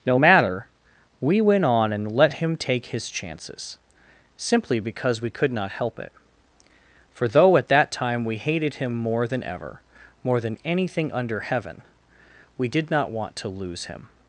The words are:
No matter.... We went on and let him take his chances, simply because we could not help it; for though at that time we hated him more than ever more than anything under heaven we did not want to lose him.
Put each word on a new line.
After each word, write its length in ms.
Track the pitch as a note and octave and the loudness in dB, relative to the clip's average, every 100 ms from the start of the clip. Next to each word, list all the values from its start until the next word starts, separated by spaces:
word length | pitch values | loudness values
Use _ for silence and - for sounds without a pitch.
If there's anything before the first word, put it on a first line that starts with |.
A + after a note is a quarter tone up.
No 140 | C3 B2+ | 2 4
matter.... 500 | D3+ F#3 G#2 F#2 - _ _ _ _ _ | 6 6 4 -2 -10 _ _ _ _ _
We 200 | C3 G#3 | 0 4
went 240 | G#3 G3+ D#3 | 4 4 4
on 260 | A#2 A2 | 2 2
and 240 | G#2 G#2+ A2+ | 0 -2 4
let 180 | D3+ | 4
him 220 | D3 E3 D#3+ | 4 -4 -2
take 300 | - B2+ - | -2 -2 -2
his 240 | A#2+ - | -8 -6
chances, 680 | - F#2 D#2 - - - - _ _ _ _ _ - | -10 -10 -14 -14 -14 -16 -16 _ _ _ _ _ -12
simply 420 | - A#3 - A#2 | 0 0 2 -2
because 400 | G#2+ - B2+ A2 | -2 -4 -2 -2
we 100 | A#2 | -4
could 220 | - C#3+ | -2 -2
not 200 | A#2 G2 | 0 -6
help 280 | - A#2+ - | -4 -6 -6
it; 140 | - _ _ _ _ _ _ _ _ _ _ | -16 _ _ _ _ _ _ _ _ _ _
for 160 | - A#2+ | -4 2
though 300 | C#3+ F#3 E3 | 6 6 6
at 100 | B2 | 4
that 240 | C#3 C#3+ | 2 2
time 320 | - B2 A#2+ | -2 -2 -2
we 140 | A2+ A2 | -2 -4
hated 380 | D3+ D#3+ D3+ - | -2 -2 -2 -4
him 200 | B2+ A#2 | -4 -2
more 320 | A2+ A#2 A#2+ | -2 -2 -2
than 160 | B2+ | -4
ever 380 | D#2+ F2 D2 - _ - - _ | -6 -10 -12 -14 _ -20 -20 _
more 160 | B2+ B2 | -2 0
than 180 | A2 A2 | -2 -6
anything 480 | D#3 F3+ F3+ - D#3 | -4 -2 -2 -2 -4
under 280 | B2 A#2+ G#2+ | -4 -4 -6
heaven 420 | - B2+ F2+ - - _ _ _ _ - _ - | -2 -4 -4 -16 -20 _ _ _ _ -20 _ -6
we 100 | B2+ | -2
did 220 | D3+ D#3+ | -2 0
not 220 | D#3 G#2 | -2 -2
want 240 | A2 G#2+ - | -6 -8 -8
to 100 | G#2+ | -10
lose 380 | F#2+ F#2 E2+ - | -8 -8 -8 -12
him. 220 | D#2 - _ | -14 -18 _